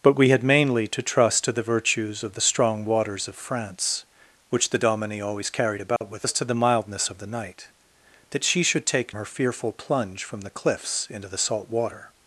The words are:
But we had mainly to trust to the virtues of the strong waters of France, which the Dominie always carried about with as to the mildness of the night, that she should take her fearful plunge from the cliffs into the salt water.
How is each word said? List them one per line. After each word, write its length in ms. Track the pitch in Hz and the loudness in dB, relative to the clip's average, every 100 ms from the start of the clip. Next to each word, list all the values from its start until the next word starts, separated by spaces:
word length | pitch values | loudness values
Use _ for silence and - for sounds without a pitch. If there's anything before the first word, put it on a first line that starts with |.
But 140 | 139 139 | 6 8
we 120 | 131 | 6
had 140 | 131 | 6
mainly 440 | 131 143 143 120 107 | 6 4 4 2 -2
to 140 | - | -4
trust 420 | - - 110 - | 0 4 4 4
to 80 | - | 0
the 100 | 117 | -2
virtues 600 | 110 113 - - 107 104 | 0 0 0 -2 -4 -6
of 100 | 110 | -8
the 80 | 98 | 0
strong 440 | - - 117 107 | 0 4 2 2
waters 420 | 107 113 107 98 - | 0 0 0 -4 -8
of 80 | |
France, 680 | - - 123 104 95 - - - _ - _ _ | -10 -8 -6 -8 -6 -4 -4 -8 _ -20 _ _
which 220 | 123 - | 0 0
the 80 | - | 4
Dominie 420 | 117 110 107 104 | 2 2 -4 -6
always 300 | 101 104 101 | -6 -4 -6
carried 300 | - 113 104 | 0 0 -2
about 300 | 95 120 101 | -2 -2 -2
with 160 | 104 | -6
as 100 | - | -4
to 120 | - | -4
the 100 | 120 | -2
mildness 540 | 117 120 120 101 98 - | 2 4 4 0 -6 -6
of 80 | 95 | -6
the 100 | 101 | -10
night, 400 | 117 98 - - _ _ _ _ _ _ | -10 -10 -14 -20 _ _ _ _ _ _
that 140 | 139 | -4
she 180 | - 180 | 0 2
should 240 | 165 160 - | 2 0 0
take 280 | 135 117 | 0 -2
her 100 | 104 | -8
fearful 460 | 104 - 127 120 117 | -10 -2 -2 0 -6
plunge 540 | - - 139 101 95 | -6 -2 -2 -2 -8
from 160 | - 107 | -12 -10
the 80 | 98 | -12
cliffs 580 | - 165 104 - - - | -2 -2 -2 -4 -6 -6
into 200 | 107 95 | -10 -8
the 80 | 92 | -4
salt 320 | - 110 95 | -2 -2 -2
water. 440 | 113 113 104 - _ | -2 -2 -6 -20 _